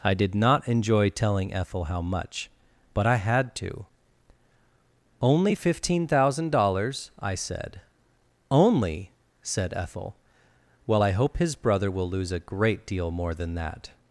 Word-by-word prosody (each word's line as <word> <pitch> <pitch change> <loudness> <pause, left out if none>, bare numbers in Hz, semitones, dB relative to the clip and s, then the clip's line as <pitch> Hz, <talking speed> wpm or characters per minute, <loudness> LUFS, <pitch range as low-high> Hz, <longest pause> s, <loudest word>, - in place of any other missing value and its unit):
"I 105 - +3
did 95 0 0
not 125 +7 +4
enjoy 110 -3 +3
telling 100 +1 -1
Ethel 95 -2 -5
how 85 +2 -4
much, 90 0 -5 0.4
but 105 - 0
I 125 +2 +5
had 120 +3 +1
to. 130 -6 -8 1.4
'Only 160 +12 +5
fifteen 170 -2 0
thousand 140 +3 +3
dollars,' 105 - +1
I 100 -1 -4
said." 90 - -7 0.7
"'Only!' 90 +3 +4 0.3
said - - -3
Ethel. - - -8 0.7
'Well, 105 -2 +4
I 100 -1 +4
hope 130 +10 0
his 170 -4 0
brother 100 -5 +1
will 95 -1 -3
lose 95 0 -4
a 90 - -3
great 105 +5 -1
deal 90 -5 -4
more 85 0 -4
than 85 +1 -7
that. 80 -2 -8
105 Hz, 145 wpm, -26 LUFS, 95-125 Hz, 1.4 s, I